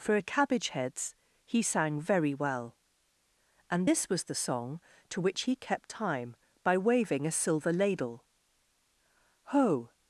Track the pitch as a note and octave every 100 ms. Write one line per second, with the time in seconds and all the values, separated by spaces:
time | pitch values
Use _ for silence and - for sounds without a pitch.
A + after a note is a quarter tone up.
0 | - G#3 - - C#4+ A#3+ - C#3+ B2+ -
1 | - - _ _ _ A#3 - F3+ D#3 D3
2 | D#3 F#3+ D3+ C#3 C#3+ B2+ A#2 _ _ _
3 | _ _ _ _ _ _ _ F3+ F#3 D#4+
4 | - F3 - C#3+ - B2+ A#2+ D#3+ _ -
5 | _ - F3 - - B3+ - G3+ - -
6 | G#3 C3+ A#2+ A#2+ _ _ F#3 F#3 G3+ B3
7 | G#3 C#3 D3+ - - D#3 E3+ E3+ G3+ F3+
8 | B2+ A#2 _ _ _ _ _ _ _ _
9 | _ _ _ _ - C#4+ B3 C#3 A#2 _